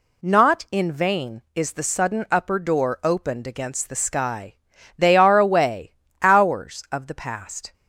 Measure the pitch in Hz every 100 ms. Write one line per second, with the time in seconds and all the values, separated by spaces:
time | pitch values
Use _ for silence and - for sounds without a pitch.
0 | _ _ 180 202 254 330 - 196 180 143
1 | 180 196 123 113 _ - 156 - 151 -
2 | 180 214 - 180 - 190 170 156 131 120
3 | 156 175 - 120 123 120 131 131 - 127
4 | - 147 127 113 98 _ _ _ - -
5 | 175 180 190 208 202 185 135 104 - _
6 | _ _ 190 196 196 117 - - - 143
7 | 135 147 131 110 95 - - _